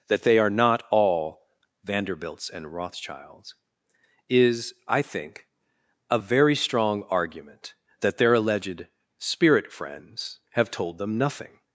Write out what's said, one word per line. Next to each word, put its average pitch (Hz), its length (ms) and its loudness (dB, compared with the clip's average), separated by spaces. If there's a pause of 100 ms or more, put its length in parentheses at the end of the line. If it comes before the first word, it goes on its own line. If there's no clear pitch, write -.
That 104 160 0
they 117 140 6
are 107 120 4
not 117 420 2
all 87 500 2 (420)
Vanderbilts 90 680 -6
and 78 220 -14
Rothschilds 80 800 -14 (720)
is, 120 460 2 (120)
I 135 160 0
think, - 440 -10 (640)
a 120 80 0
very 127 400 2
strong 107 540 -2
argument 82 640 -6 (260)
that 101 180 0
their 120 160 4
alleged 98 520 -2 (320)
spirit - 540 2
friends - 680 -14 (120)
have 117 180 0
told 85 280 -6
them 107 200 -4
nothing. - 420 -6 (140)